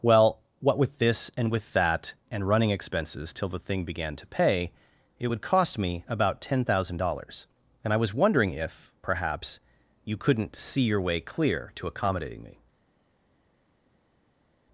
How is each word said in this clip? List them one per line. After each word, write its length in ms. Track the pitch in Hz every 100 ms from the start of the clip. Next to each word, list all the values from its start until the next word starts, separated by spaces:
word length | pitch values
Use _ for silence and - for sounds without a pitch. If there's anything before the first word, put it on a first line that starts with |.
Well, 380 | 117 110 110 - _ _
what 180 | 135 123
with 200 | 135 -
this 340 | 117 113 -
and 160 | - 117
with 220 | 113 -
that 400 | 95 85 82 - - _
and 180 | 110 98
running 220 | 107 113
expenses 640 | 98 - 87 80 - 76
till 160 | - 95
the 100 | 87
thing 240 | - 95
began 320 | 87 85 80
to 120 | 71 -
pay, 440 | - 170 92 87 _ _ _ _ _
it 80 |
would 160 | 123 117
cost 360 | - 185 175 -
me 280 | 92 87 -
about 340 | 107 101 -
ten 220 | - 131
thousand 340 | 120 98 90 87
dollars, 500 | 90 71 - - - _ _ _
and 100 | 110
I 40 | 110
was 160 | 113
wondering 400 | 110 202 160 101
if, 380 | 78 80 - - _
perhaps, 580 | - 87 85 76 - - _ _ _ _
you 120 | - 107
couldn't 380 | - 117 98
see 280 | - - 143
your 180 | 120 104
way 200 | 90 85
clear 500 | - - 151 76 60
to 120 | - 85
accommodating 560 | - 101 92 69 57
me." 180 | 55 - _ _ _ _ _ _ _ _ _ _ _ _ _ _ _ _ _ _ _ _ _